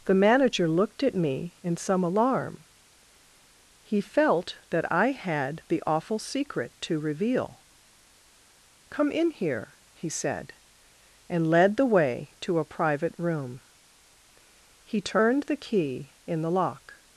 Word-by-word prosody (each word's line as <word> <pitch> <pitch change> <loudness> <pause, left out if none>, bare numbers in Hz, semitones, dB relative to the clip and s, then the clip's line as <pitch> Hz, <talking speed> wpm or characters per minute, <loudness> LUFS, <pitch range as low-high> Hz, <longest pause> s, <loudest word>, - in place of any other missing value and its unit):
The 195 - +4
manager 215 -2 +5
looked 195 - +1
at 255 -6 +2
me 175 0 -2
in 170 -1 -2
some 185 +1 0
alarm. 220 +9 +1 1.2
He 210 -2 -1
felt 290 - +1
that 165 -2 -1
I 235 +6 +4
had 160 - -4
the 170 - -1
awful 160 +8 -1
secret 275 +6 -5
to 165 -4 -2
reveal. 155 +12 -2 1.3
"Come 295 -1 0
in 335 +2 +1
here," 295 - -5 0.2
he - - -8
said, - - -4 0.7
and 165 -2 0
led 180 +5 +6
the 275 - +4
way 155 - +2
to 175 -4 0
a - - 0
private 160 +1 -1
room. 145 -8 -4 1.2
He 215 -2 -3
turned 245 +6 +3
the 300 0 -2
key 145 - -3
in 165 -2 -3
the 165 - -2
lock. 180 -2 -2
180 Hz, 135 wpm, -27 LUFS, 160-225 Hz, 1.3 s, led